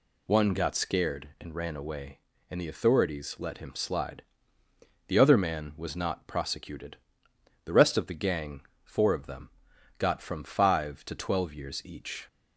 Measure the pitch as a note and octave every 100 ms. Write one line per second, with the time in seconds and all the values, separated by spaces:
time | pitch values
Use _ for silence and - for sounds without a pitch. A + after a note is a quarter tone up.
0 | _ _ - G#2+ G#2 F#2+ E2 - - F#2
1 | E2 C#2 D2 - D#2+ D#2 E2+ D2+ D2 D2
2 | C#2+ - _ _ _ F2+ E2 - A2+ C3
3 | F2 C#2+ C#2+ - F2 D2+ D2 - - F2
4 | D2 - _ _ _ _ _ _ - _
5 | - F#2 C#3 A#2+ F2 D#2+ D2+ D2+ E2 E2
6 | F2 - - F2+ D#2+ D2+ - D2 D2 -
7 | _ _ _ _ _ _ - F#2 C#3+ -
8 | F2+ D#2+ F#2+ E2+ D2+ C#2+ - _ _ -
9 | G#2+ E2 - C#2 C#2 _ _ _ - _
10 | F#2+ E2 - E2 - - G2 E2+ D2+ C#2
11 | - - - F#2+ F2 D2 C#2 - - E2+
12 | - - - _ _